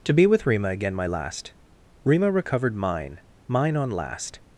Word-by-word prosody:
To 150 - +3
be 170 +4 +8
with 220 +2 +4
Rima 100 -3 +2
again 95 0 -3
my 90 -1 -3
last 85 -5 -6 0.5
Rima 170 +9 +4
recovered 130 - 0
mine, 90 -7 -4 0.3
mine 135 +5 +1
on 135 -4 -1
last! 85 -9 -7
110 Hz, 170 wpm, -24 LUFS, 90-150 Hz, 0.5 s, be